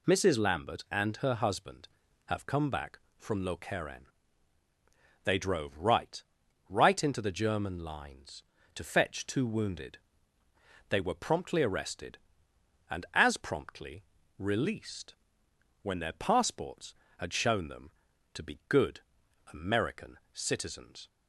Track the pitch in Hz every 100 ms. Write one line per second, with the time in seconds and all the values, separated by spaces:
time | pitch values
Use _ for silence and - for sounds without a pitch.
0 | - 131 - 120 104 85 69 80 - 101
1 | 104 107 135 113 113 92 - 64 - _
2 | _ _ - 87 - 143 147 76 73 -
3 | _ _ - 104 92 85 - 95 76 65
4 | - _ _ _ _ _ _ _ _ _
5 | _ _ 101 95 92 87 73 76 95 110
6 | - - _ _ _ _ _ 95 165 190
7 | 151 127 104 85 90 107 101 90 82 76
8 | 71 67 67 - _ _ _ - - 180
9 | - - - 139 123 110 104 80 64 -
10 | _ _ _ _ _ _ _ - _ 104
11 | 90 80 - 165 180 170 123 87 71 -
12 | 62 - _ _ _ _ _ _ _ 180
13 | - - 240 214 - 76 65 - 69 82
14 | _ _ _ - 95 101 175 220 - -
15 | - _ _ _ _ _ _ _ 98 90
16 | 80 - - 240 233 - 69 - - -
17 | _ - 87 - 120 107 76 64 69 _
18 | _ _ _ - 76 69 _ 143 87 -
19 | _ _ _ _ - 92 87 113 85 -
20 | 62 - _ - - 123 - - 60 -
21 | - _